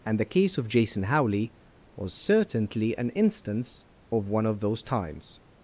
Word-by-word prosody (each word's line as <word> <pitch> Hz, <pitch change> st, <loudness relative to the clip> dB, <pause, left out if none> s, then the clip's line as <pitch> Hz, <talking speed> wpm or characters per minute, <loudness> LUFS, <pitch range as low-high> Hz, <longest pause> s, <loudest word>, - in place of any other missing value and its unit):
And 110 Hz, 0 st, 0 dB
the 110 Hz, -, +2 dB
case 185 Hz, -, +2 dB
of 135 Hz, -5 st, -2 dB
Jason 110 Hz, -3 st, +2 dB
Howley 110 Hz, -3 st, +1 dB, 0.4 s
was 95 Hz, -2 st, -5 dB
certainly 115 Hz, -, +2 dB
an 120 Hz, -1 st, -2 dB
instance 125 Hz, -, -1 dB, 0.3 s
of 105 Hz, -3 st, 0 dB
one 110 Hz, +1 st, +1 dB
of 110 Hz, -2 st, 0 dB
those 110 Hz, +2 st, -1 dB
times. 100 Hz, -, -5 dB
110 Hz, 160 wpm, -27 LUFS, 105-125 Hz, 0.4 s, the